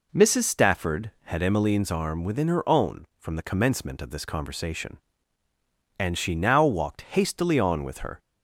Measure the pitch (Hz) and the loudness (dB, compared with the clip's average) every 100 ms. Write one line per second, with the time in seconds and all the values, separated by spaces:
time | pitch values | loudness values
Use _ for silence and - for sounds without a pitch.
0 | _ 151 220 254 226 - 107 87 85 78 | _ 4 6 6 -2 4 4 4 -2 -4
1 | 110 _ - 82 90 104 107 104 101 82 | -6 _ -6 -2 2 2 2 2 0 -2
2 | 78 82 90 113 156 170 - 156 90 50 | -4 -4 -4 -2 0 0 2 2 2 -4
3 | - _ - 80 - 95 127 127 78 67 | -18 _ -6 -6 -2 0 2 0 -6 -10
4 | 64 76 - 80 69 - 85 82 - - | -10 -10 -6 -6 -6 -6 -6 -6 -10 -14
5 | _ _ _ _ _ _ _ _ _ - | _ _ _ _ _ _ _ _ _ -4
6 | 92 87 - 82 98 139 156 92 73 - | -4 -2 -4 0 2 4 4 2 -4 -6
7 | - - 202 - 175 147 95 80 67 - | -2 0 0 -2 2 4 4 0 -4 -8
8 | - - _ _ | -10 -10 _ _